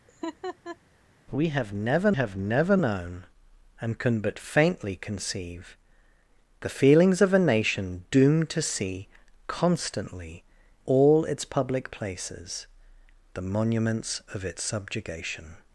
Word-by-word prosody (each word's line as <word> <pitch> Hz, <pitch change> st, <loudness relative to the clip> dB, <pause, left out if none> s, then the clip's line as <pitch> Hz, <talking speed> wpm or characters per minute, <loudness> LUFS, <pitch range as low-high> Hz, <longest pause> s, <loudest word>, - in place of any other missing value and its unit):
We 155 Hz, +6 st, 0 dB
have 130 Hz, -9 st, -3 dB
never 140 Hz, -, +2 dB
have 120 Hz, -, -1 dB
never 125 Hz, -, +2 dB
known, 90 Hz, -, -3 dB, 0.5 s
and 115 Hz, -1 st, -6 dB
can 115 Hz, -3 st, +1 dB
but 105 Hz, -1 st, -4 dB
faintly 150 Hz, -, +1 dB
conceive, 90 Hz, -3 st, -8 dB, 0.8 s
the -, -, -5 dB
feelings 170 Hz, +8 st, +6 dB
of 195 Hz, -1 st, +5 dB
a 195 Hz, -, +7 dB
nation 105 Hz, -, +1 dB
doomed 150 Hz, +4 st, +5 dB
to 160 Hz, -1 st, -2 dB
see 95 Hz, -8 st, -4 dB, 0.4 s
constantly 90 Hz, -, -3 dB, 0.4 s
all 145 Hz, +4 st, +6 dB
its 145 Hz, -, -4 dB
public 130 Hz, -2 st, -3 dB
places 95 Hz, -4 st, -9 dB, 0.7 s
the 90 Hz, -, -8 dB
monuments 110 Hz, +3 st, -2 dB
of -, -, -9 dB
its -, -, -7 dB
subjugation. 100 Hz, -5 st, -7 dB
115 Hz, 110 wpm, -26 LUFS, 95-150 Hz, 0.8 s, a